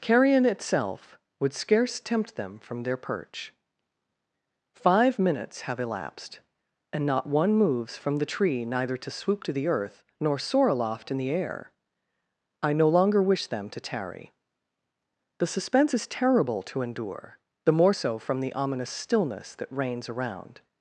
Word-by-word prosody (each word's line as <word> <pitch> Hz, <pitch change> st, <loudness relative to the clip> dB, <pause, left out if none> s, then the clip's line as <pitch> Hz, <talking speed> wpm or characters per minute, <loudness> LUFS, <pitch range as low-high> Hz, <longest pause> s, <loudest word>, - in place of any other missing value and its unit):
Carrion 255 Hz, +2 st, +6 dB
itself 225 Hz, -, -2 dB, 0.2 s
would 140 Hz, 0 st, 0 dB
scarce 235 Hz, -, +2 dB
tempt 230 Hz, -1 st, -2 dB
them 100 Hz, +1 st, -8 dB
from 120 Hz, +2 st, -9 dB
their 125 Hz, +1 st, -2 dB
perch. -, -, -8 dB, 1.2 s
Five 220 Hz, +7 st, +4 dB
minutes 175 Hz, -8 st, -1 dB
have 125 Hz, -1 st, -6 dB
elapsed; 110 Hz, -6 st, -7 dB, 0.5 s
and 150 Hz, -1 st, -2 dB
not 135 Hz, -1 st, 0 dB
one 155 Hz, +8 st, +3 dB
moves 135 Hz, -, +2 dB
from 145 Hz, 0 st, -2 dB
the 150 Hz, 0 st, 0 dB
tree 140 Hz, -, 0 dB
neither 130 Hz, +1 st, -2 dB
to -, -, -10 dB
swoop 200 Hz, +1 st, -2 dB
to 160 Hz, -, -3 dB
the 140 Hz, +3 st, -2 dB
earth, 100 Hz, -12 st, -2 dB, 0.2 s
nor 150 Hz, -2 st, 0 dB
soar 270 Hz, -, +3 dB
aloft 115 Hz, -1 st, -2 dB
in 135 Hz, -, -1 dB
the 130 Hz, 0 st, -2 dB
air! 170 Hz, +3 st, -4 dB, 0.9 s
I 150 Hz, -1 st, +2 dB
no 155 Hz, +1 st, +5 dB
longer 190 Hz, +5 st, +5 dB
wish 190 Hz, -1 st, +2 dB
them 105 Hz, -1 st, -6 dB
to -, -, -10 dB
tarry. -, -, -8 dB, 1.1 s
The 175 Hz, -, +1 dB
suspense 255 Hz, -, +2 dB
is 235 Hz, -, 0 dB
terrible 255 Hz, -2 st, +2 dB
to 135 Hz, -, -6 dB
endure 120 Hz, -3 st, -7 dB, 0.3 s
the 160 Hz, -, +6 dB
more 180 Hz, +5 st, +6 dB
so 115 Hz, -, -2 dB
from 130 Hz, +4 st, -3 dB
the 130 Hz, -1 st, -4 dB
ominous 135 Hz, -2 st, -3 dB
stillness 205 Hz, -, -2 dB
that -, -, -10 dB
reigns 125 Hz, -3 st, -4 dB
around. 125 Hz, 0 st, -7 dB
145 Hz, 160 wpm, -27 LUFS, 125-205 Hz, 1.2 s, Carrion